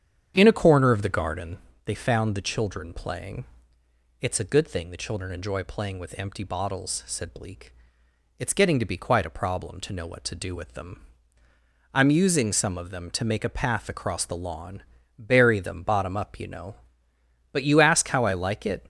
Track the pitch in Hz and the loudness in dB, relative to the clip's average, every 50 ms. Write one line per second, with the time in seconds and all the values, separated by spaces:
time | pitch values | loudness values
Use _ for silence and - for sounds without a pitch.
0 | _ _ _ _ _ _ - 185 196 226 214 - - 170 147 139 131 127 120 104 | _ _ _ _ _ _ 6 8 8 8 8 8 8 8 8 8 8 6 4 4
1 | 101 95 - 87 82 82 76 - 87 82 87 - - - _ _ _ - 104 - | 0 -2 -2 -2 -2 -2 -4 -6 -8 -10 -12 -14 -14 -20 _ _ _ -8 -8 -4
2 | - - 120 110 110 110 101 98 - - - - 113 98 - - 80 85 - - | 0 0 2 2 2 0 -2 -2 -4 -4 -4 -2 -4 -4 -4 -8 -12 -10 -14 -10
3 | - - 87 87 87 98 104 120 131 - - - _ _ _ _ _ _ _ _ | -8 -8 -8 -8 -10 -10 -10 -12 -12 -14 -20 -20 _ _ _ _ _ _ _ _
4 | _ _ _ _ - 123 - - 107 92 - 147 160 - - 87 82 87 87 - | _ _ _ _ -6 -4 -4 -4 -4 2 2 2 2 2 -6 -8 -8 -8 -12 -12
5 | - - 113 101 92 92 90 87 92 104 98 98 90 - - - 104 98 95 92 | -8 -8 -6 -6 -6 -8 -8 -8 -6 -4 -4 -4 -4 -6 -6 -6 -6 -6 -6 -8
6 | 87 - - - 98 98 - - 98 - 95 87 98 101 98 90 92 - - - | -10 -12 -10 -8 -8 -8 -8 -10 -8 -6 -4 -4 -4 -4 -4 -6 -6 -8 -8 -8
7 | - - - - - 85 - - - 95 101 - - - _ - - _ _ _ | -8 -10 -8 -8 -8 -10 -12 -16 -16 -16 -16 -18 -20 -20 _ -20 -20 _ _ _
8 | _ _ _ _ _ _ _ _ 123 - - - 202 180 156 127 110 92 92 85 | _ _ _ _ _ _ _ _ -6 -4 2 2 4 4 4 0 0 -2 -4 -8
9 | - - 127 110 - - - - - 92 92 90 90 82 85 95 - - 104 87 | 0 2 2 2 2 -2 -6 -4 -4 -4 -4 -4 -6 -10 -12 -12 -10 -8 -8 -8
10 | 82 85 - - - - 87 85 - 92 90 80 76 - - 67 73 90 - - | -8 -10 -12 -12 -10 -12 -10 -8 -8 -8 -8 -8 -10 -12 -12 -14 -12 -12 -16 -18
11 | - - _ _ _ _ _ _ _ _ _ _ _ _ _ _ _ _ - 135 | -20 -20 _ _ _ _ _ _ _ _ _ _ _ _ _ _ _ _ 2 4
12 | 135 143 147 165 190 190 170 156 117 104 98 - - 104 90 90 87 90 92 90 | 4 6 6 6 4 4 4 2 2 2 0 0 0 -2 -4 -4 -8 -10 -10 -10
13 | 87 85 - - - 110 110 104 - - - - - 127 113 104 - - - - | -10 -8 -6 -4 -2 0 0 -2 -2 -4 -4 -2 -2 0 -2 -2 -4 -8 -12 -6
14 | - 104 90 - - - 92 85 90 87 80 78 85 90 98 98 - _ _ _ | -6 -6 -4 -4 -6 -6 -6 -8 -6 -8 -8 -10 -12 -14 -14 -16 -18 _ _ _
15 | _ _ _ - 110 104 127 127 123 120 110 98 87 95 90 85 85 - 107 101 | _ _ _ -20 0 4 6 8 8 8 6 2 -2 -6 -10 -6 -2 0 0 0
16 | 95 92 92 104 95 - - - 101 95 90 85 85 98 110 - - _ _ _ | 0 -2 -4 -6 -6 -8 -10 -14 -14 -12 -12 -12 -14 -14 -16 -18 -20 _ _ _
17 | _ _ _ _ _ _ _ _ _ _ - 143 131 143 147 156 151 151 165 - | _ _ _ _ _ _ _ _ _ _ -6 -2 2 4 6 8 8 8 6 4
18 | - - - 135 120 101 95 90 90 95 107 - - 104 90 - - | 2 0 0 2 2 2 0 0 -2 -4 -4 -4 -4 -4 -4 -4 -6